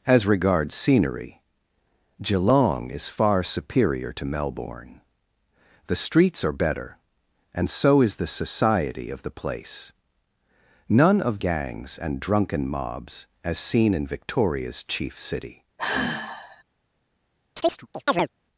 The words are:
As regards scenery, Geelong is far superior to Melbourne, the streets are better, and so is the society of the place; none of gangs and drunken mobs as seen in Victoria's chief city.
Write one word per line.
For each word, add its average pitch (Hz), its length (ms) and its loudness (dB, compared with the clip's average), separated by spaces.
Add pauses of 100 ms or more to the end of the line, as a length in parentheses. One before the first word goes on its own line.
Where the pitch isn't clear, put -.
As 127 180 6
regards 90 480 4
scenery, 65 680 2 (800)
Geelong 98 680 2
is 69 180 -8
far 104 360 2
superior 71 680 0
to - 120 -8
Melbourne, 62 760 -6 (840)
the 92 100 0
streets - 480 2
are 80 80 0
better, 69 460 -4 (560)
and 90 160 -2
so 143 320 4
is 113 140 2
the 90 100 -4
society 78 840 -2
of 67 100 -10
the - 80 -10
place; - 640 -10 (1000)
none 165 320 6
of 113 160 -2
gangs 69 600 -4
and 73 220 -4
drunken 87 480 0
mobs 65 600 -8 (180)
as 85 120 -2
seen 113 380 2
in 73 100 -2
Victoria's 69 760 -2
chief - 340 -8
city. - 460 -8 (3000)